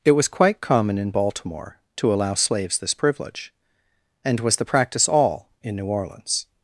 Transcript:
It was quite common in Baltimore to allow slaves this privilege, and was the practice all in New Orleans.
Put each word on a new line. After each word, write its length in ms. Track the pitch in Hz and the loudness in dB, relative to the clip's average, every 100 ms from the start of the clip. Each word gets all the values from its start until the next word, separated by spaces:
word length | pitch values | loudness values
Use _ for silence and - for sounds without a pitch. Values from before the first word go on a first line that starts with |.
It 80 | 156 | 6
was 160 | 147 - | 4 2
quite 340 | - 185 208 | 0 -2 -2
common 360 | - 123 104 101 | 0 2 2 -2
in 140 | 101 | -2
Baltimore 640 | 101 101 - 90 78 71 - _ - | 0 -2 -4 -10 -10 -14 -18 _ -2
to 140 | 123 | 0
allow 220 | 101 98 | 2 0
slaves 460 | 98 - 107 95 - | 0 0 -2 -2 -4
this 160 | 95 | -4
privilege, 580 | - 147 139 - - - _ _ _ _ _ _ _ | 0 0 0 -10 -12 -16 _ _ _ _ _ _ _
and 160 | 139 117 | -2 0
was 160 | 117 104 | 0 -2
the 80 | |
practice 460 | 120 135 123 - - | 0 0 0 0 2
all 400 | 151 123 76 _ _ | 4 2 0 _ _
in 140 | 117 101 | -8 -6
New 100 | 98 | -2
Orleans. 600 | 104 92 - - - - _ | -2 -4 -10 -6 -6 -6 _